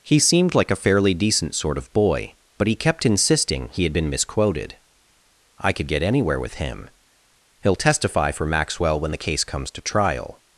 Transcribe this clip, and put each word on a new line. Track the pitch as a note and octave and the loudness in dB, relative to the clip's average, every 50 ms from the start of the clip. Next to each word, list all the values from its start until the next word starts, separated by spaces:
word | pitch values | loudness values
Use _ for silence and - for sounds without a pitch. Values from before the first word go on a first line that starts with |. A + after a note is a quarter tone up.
He | _ - D3+ D3+ | _ 4 2 4
seemed | - - E3 F3 F3+ F3+ - | 4 4 4 4 2 4 2
like | C3 F#2 - | 2 2 2
a | G2 | -2
fairly | - - G2+ F#2+ G2+ G2 G2+ F#2 | 0 2 2 4 4 4 2 2
decent | E2 G2+ G#2+ G#2 - E2 C#2+ - | 2 0 0 0 0 -2 -4 -6
sort | - - D#2 C#2+ | -4 -4 -2 -4
of | C#2 C2 - _ | -4 -6 -2 _
boy, | A2 G#2 F#2+ D2+ B1 G#1 - _ _ _ _ _ | 2 2 2 2 0 -4 -10 _ _ _ _ _
but | _ G#2 | _ 0
he | A2 A2+ | 0 0
kept | - - D#3+ E3 - - | 0 0 -2 -2 2 2
insisting | A2+ G#2 F#2+ - - D#3+ D3 - - C#2+ C2 B1+ - | 2 2 2 2 2 2 2 2 -2 -4 -6 -6 -8
he | - - F2 | -2 -2 0
had | D#2+ | 0
been | D2 E2+ D#2+ D2+ | 2 0 0 0
misquoted. | C#2 - - - - A2 G#2+ G#2 E2+ D2 G#1 E2+ - _ _ _ _ _ _ _ _ _ _ _ _ _ _ _ _ _ | -2 -4 -4 -2 0 0 0 0 0 -4 -8 -10 -14 _ _ _ _ _ _ _ _ _ _ _ _ _ _ _ _ _
I | - G2 | -2 -2
could | F#2+ - D#2+ C#2+ | -2 -2 -4 -2
get | D#2 C#2+ | -2 0
anywhere | D#2+ G2 A#2+ C#3+ A2+ D#2+ C#2 C2 | 0 2 2 2 2 0 0 -2
with | B1 A1+ - | -4 -8 -6
him. | - D#2 C2 A1 G1+ - - _ _ _ _ _ _ _ _ _ _ _ _ _ _ | -6 -6 -6 -6 -10 -14 -18 _ _ _ _ _ _ _ _ _ _ _ _ _ _
He'll | - G#2 F#2 | 0 0 0
testify | - - D3+ D3+ - - G2+ - F2 D2+ D2 | 4 2 2 2 2 -2 0 0 0 0 0
for | D2 - E2 | -2 -2 -2
Maxwell | D#2 D#2+ D#2 D2+ - - - F2 D#2+ D2+ D2+ | 0 0 -2 -2 -4 -4 -2 0 0 0 0
when | D#2 D#2 | -2 -4
the | D#2+ | -6
case | - - - D#2 C#2 - | -4 -4 -4 -2 -2 -4
comes | - - D2 C2+ - | -4 -6 -8 -8 -8
to | - - | -12 -12
trial." | - - - G#2+ G2+ F#2 C#2 B1 G1+ - - _ _ _ _ | -12 -4 -2 0 0 0 -2 -4 -8 -12 -14 _ _ _ _